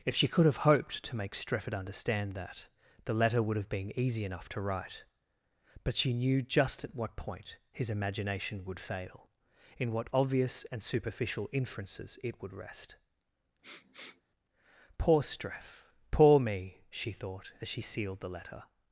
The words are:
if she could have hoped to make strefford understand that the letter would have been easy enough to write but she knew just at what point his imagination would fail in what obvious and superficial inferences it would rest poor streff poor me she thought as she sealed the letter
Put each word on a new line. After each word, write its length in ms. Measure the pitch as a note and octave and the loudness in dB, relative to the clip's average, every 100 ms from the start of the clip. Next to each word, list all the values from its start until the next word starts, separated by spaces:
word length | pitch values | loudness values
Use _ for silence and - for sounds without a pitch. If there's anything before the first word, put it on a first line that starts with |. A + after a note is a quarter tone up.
if 120 | - | -2
she 120 | - C#3 | 2 2
could 180 | - | 6
have 120 | D#3+ - | 6 6
hoped 460 | D3+ D3 - - | 6 6 4 -10
to 120 | - | -6
make 200 | A#2 G2+ | -6 -4
strefford 400 | - - A2 - | -6 -2 -2 -2
understand 580 | G#2 F#2+ - - G#2+ G2+ | -6 -6 -4 0 0 -2
that 320 | F#2+ F2 - - _ _ - | -6 -8 -12 -20 _ _ -10
the 80 | - | -2
letter 280 | A2+ A2+ A#2+ | 2 4 4
would 140 | A2 G#2+ | 2 0
have 120 | G2 | -2
been 240 | G2 G2 | -4 -4
easy 300 | B2 B2+ A2+ | 0 0 0
enough 240 | G2 F2+ - | -4 -6 -8
to 120 | - | -4
write 420 | G2 F#2 - - - _ _ _ _ _ _ - | -2 -4 -6 -16 -20 _ _ _ _ _ _ -6
but 140 | - - | -2 0
she 160 | C3+ | 0
knew 300 | A#2+ C3 C3+ | 2 2 2
just 400 | B2 D3 C3 - | 4 2 2 -2
at 100 | C3 | -8
what 220 | B2 A2 | -6 -6
point 420 | - - F2 - - _ | -6 -8 -10 -14 -20 _
his 180 | - A2 | -6 -2
imagination 760 | G#2 G2+ G2+ G2+ G2 - G2+ | 0 -2 -2 -2 -2 -4 -6
would 160 | F#2 F#2 | -8 -10
fail 520 | - G2 F#2 - - _ _ _ - - | -6 -8 -8 -14 -20 _ _ _ -20 -4
in 120 | B2 | -2
what 160 | A2+ A#2+ | -2 2
obvious 500 | C3 C3+ C3 B2+ - | 2 4 2 2 -2
and 180 | - A#2 | -6 -8
superficial 680 | - A#2+ A2+ - A2 - G2+ | -2 -2 -4 -4 -4 -2 -4
inferences 680 | C#3 B2+ - G2 - - - | -2 -4 -6 -8 -10 -10 -8
it 160 | A#2+ - | -8 -8
would 140 | G2 | -12
rest 440 | G2 G2 - - - _ _ _ _ _ _ - - _ - - - _ _ _ _ _ - - - | -10 -12 -14 -16 -18 _ _ _ _ _ _ -20 -20 _ -20 -20 -20 _ _ _ _ _ -20 -18 0
poor 260 | - D#3 | 4 4
streff 640 | - - F#2 - - - - _ _ | 2 -6 -8 -10 -16 -20 -20 _ _
poor 260 | - D3+ D3 | 8 10 10
me 440 | A#2 G2 F#2 - _ | 6 -2 -6 -14 _
she 200 | - A2 | -8 -8
thought 400 | G2 G2 F#2 - - | -6 -10 -10 -14 -10
as 80 | A#2 | -6
she 140 | - | -4
sealed 400 | - - G2+ G2 | -2 -2 -2 -4
the 80 | F#2 | -8
letter 360 | F2 - - - _ _ | -8 -10 -14 -16 _ _